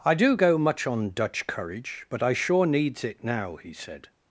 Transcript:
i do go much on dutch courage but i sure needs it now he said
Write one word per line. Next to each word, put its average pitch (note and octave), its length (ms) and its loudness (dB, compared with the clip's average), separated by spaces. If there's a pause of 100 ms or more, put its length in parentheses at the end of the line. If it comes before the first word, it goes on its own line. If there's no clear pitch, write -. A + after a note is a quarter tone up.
i D#3+ 120 4
do B3 200 4
go F3 220 4
much D3+ 300 2
on A2 240 0
dutch G#2+ 360 -4
courage F#2+ 600 -8
but B2 140 -4
i B2 100 2
sure F3+ 320 2
needs D3 380 0
it A2 200 -8
now G#2 340 -4
he - 160 -16
said - 360 -14 (200)